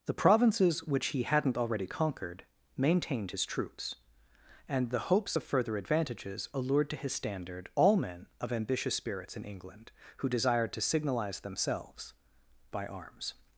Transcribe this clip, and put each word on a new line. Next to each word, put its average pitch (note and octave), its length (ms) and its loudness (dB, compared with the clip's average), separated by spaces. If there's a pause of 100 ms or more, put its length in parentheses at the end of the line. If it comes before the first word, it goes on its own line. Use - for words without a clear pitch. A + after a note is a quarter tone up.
The - 80 -2
provinces G3 680 6
which C3+ 240 0
he B2+ 160 -2
hadn't C#3+ 340 2
already A2+ 300 0
conquered G2 580 -4 (300)
maintained C3+ 560 0
his - 160 -4
troops; - 500 -6 (720)
and B2+ 220 0
the A#2+ 100 0
hopes G3+ 360 2
of D3 100 0
further A2+ 340 0
advantages G#2+ 760 -2
allured C#3 380 2
to - 60 -4
his C#3 160 -6
standard F#2 640 -6
all F#3 200 6
men F#2 300 -4 (140)
of B2 120 -4
ambitious A#2+ 440 0
spirits F#2+ 400 -6
in G#2+ 80 -6
England, G#2 480 -12 (260)
who C3+ 100 -2
desired A#2+ 460 2
to G#2+ 80 -6
signalize B2+ 580 -2
themselves - 760 -6 (580)
by G2+ 140 -4
arms. - 480 -10 (240)